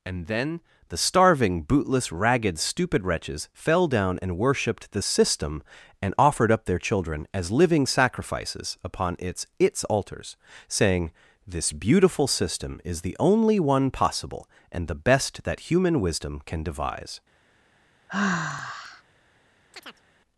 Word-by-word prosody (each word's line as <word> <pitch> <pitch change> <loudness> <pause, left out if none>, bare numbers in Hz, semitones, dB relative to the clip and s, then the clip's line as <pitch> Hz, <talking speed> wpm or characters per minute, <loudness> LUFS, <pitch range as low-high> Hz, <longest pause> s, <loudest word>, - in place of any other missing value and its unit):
And 90 -2 -9
then 140 +10 -3 0.3
the - - -9
starving, 150 - +5
bootless, 130 - 0
ragged, 105 0 +1
stupid 170 - -1
wretches 85 -3 -4
fell 175 +3 +2
down 95 - 0
and 90 -2 -6
worshipped 125 -2 -1
the 100 -2 -3
System, 80 - +1 0.4
and 95 -2 -3
offered 140 -6 +5
up 110 0 +2
their 90 -1 -1
children 80 -3 -3
as 95 0 -4
living 165 0 +5
sacrifices - - -1
upon 90 -2 -4
its 90 -1 -7
its - - +2
altars, - - -4 0.3
saying: 90 -3 +1 0.3
'This - - -2
beautiful 145 - +4
System 70 - -2
is 85 -2 -7
the 90 - -7
only 215 - +4
one 135 -4 +2
possible, - - -3 0.2
and 85 -2 -7
the - - -6
best 130 - +2
that - - -6
human 170 -2 +3
wisdom 75 - -4
can 80 -2 -8
devise. 90 -5 -7
110 Hz, 125 wpm, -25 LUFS, 85-145 Hz, 0.4 s, starving